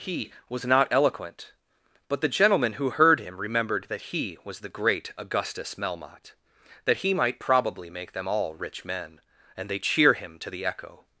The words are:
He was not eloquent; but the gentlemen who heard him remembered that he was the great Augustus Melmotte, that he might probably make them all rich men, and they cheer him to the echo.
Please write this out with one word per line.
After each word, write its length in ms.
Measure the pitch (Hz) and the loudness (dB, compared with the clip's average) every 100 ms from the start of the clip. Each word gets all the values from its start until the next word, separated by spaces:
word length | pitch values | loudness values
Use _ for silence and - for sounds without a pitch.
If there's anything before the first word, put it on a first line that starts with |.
He 320 | - 170 113 - _ | -4 -6 -6 -12 _
was 160 | 123 | -6
not 220 | 123 131 135 | 2 4 4
eloquent; 640 | 131 143 - 85 - - _ _ _ _ _ _ | 4 2 0 -12 -12 -20 _ _ _ _ _ _
but 120 | 139 | -2
the 60 | 147 | 0
gentlemen 460 | 120 208 185 120 | 4 4 4 2
who 160 | 104 139 | 0 -4
heard 300 | - 160 147 | 4 6 6
him 200 | 90 90 | 0 -8
remembered 460 | 104 117 110 101 - | -2 -2 0 -4 -4
that 220 | 101 - | -8 -6
he 260 | 170 110 82 | -4 -4 -8
was 180 | 104 95 | -12 -10
the 60 | 101 | -10
great 460 | - 110 92 - | 0 0 0 -6
Augustus 600 | - 101 107 - - - | -14 -4 -2 -2 -8 -10
Melmotte, 560 | - 98 85 76 - - _ _ _ _ - | -6 -6 -6 -12 -16 -20 _ _ _ _ -4
that 120 | - 120 | 0 2
he 160 | 190 | 2
might 240 | 185 123 - | 2 0 -2
probably 540 | - 131 113 92 85 | 4 4 4 -6 -10
make 220 | 90 90 | -10 -8
them 140 | 98 92 | -6 -2
all 280 | 107 87 | 0 -2
rich 280 | 80 87 - | -4 -8 -8
men, 380 | - 92 80 78 _ _ _ | -6 -6 -8 -16 _ _ _
and 140 | - 95 | -10 -6
they 80 | 101 | -4
cheer 360 | - - 151 | -2 6 6
him 260 | 120 92 80 | 6 -4 -12
to 100 | 101 | -10
the 160 | 90 | -4
echo. 400 | 92 - 82 87 _ _ | -4 -4 -14 -20 _ _